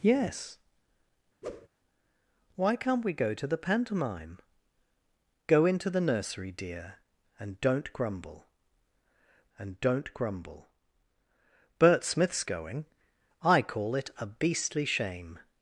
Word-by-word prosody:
"Yes." 275 - +1 2.0
"Why 195 +5 +3
can't 255 -1 0
we 195 - 0
go 110 -9 -1
to 140 - -6
the 165 - -1
pantomime?" 160 - -2 1.1
"Go 160 0 +7
into 185 +1 +2
the 185 -1 0
nursery, 100 - -2
dear, 90 0 -11 0.4
and 100 -1 -11
don't 135 +3 +1
grumble 105 -8 -7 1.1
and 95 -2 -12
don't 130 +2 0
grumble." 100 -8 -7 1.1
"Bert 170 +1 +8
Smith's 180 +3 +1
going. 120 - -6 0.6
I - - +7
call 110 +4 -4
it 135 0 -3
a 115 - -6
beastly 150 +6 -1
shame." 90 -8 -3
135 Hz, 110 wpm, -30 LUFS, -, 2.0 s, Bert